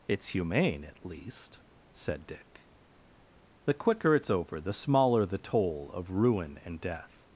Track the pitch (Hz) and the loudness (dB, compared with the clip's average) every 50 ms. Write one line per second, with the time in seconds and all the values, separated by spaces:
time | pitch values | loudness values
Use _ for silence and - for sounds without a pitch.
0 | _ - 104 95 - - - 95 87 82 90 139 185 156 82 71 76 73 - - | _ -2 -2 -2 -2 -4 -2 -2 -2 0 0 2 2 0 -2 -4 -10 -14 -18 -16
1 | - 90 82 73 - - - - - - - - - - - - - - - - | -14 -12 -12 -12 -12 -14 -14 -16 -18 -20 -20 -20 -20 -20 -20 -20 -20 -18 -12 -6
2 | - - 78 69 76 - - - - - - - - - - - - _ _ - | -4 -4 -4 -6 -8 -14 -14 -16 -16 -20 -20 -20 -20 -20 -20 -20 -20 _ _ -20
3 | - - - - - _ - - - _ _ _ _ - 143 - - 233 220 220 | -20 -20 -20 -20 -20 _ -20 -20 -20 _ _ _ _ -2 -2 2 2 0 0 4
4 | - 160 156 135 - - 107 90 82 - 78 78 78 92 107 - - 139 139 135 | 4 4 4 4 4 2 0 0 0 -4 -8 -6 -4 -4 -4 -2 0 4 4 6
5 | 135 127 120 113 104 90 98 95 - - - 113 98 87 78 73 71 - - 90 | 6 6 6 4 2 2 -2 -6 -4 0 2 2 2 2 -2 -4 -10 -8 -8 -8
6 | 90 90 92 98 113 123 113 95 85 73 71 - - 90 85 80 - 92 82 - | -8 -4 0 4 4 4 4 2 -2 -6 -10 -12 -10 -10 -10 -6 -6 -6 -6 -6
7 | - - - - - _ - | -10 -16 -20 -20 -20 _ -20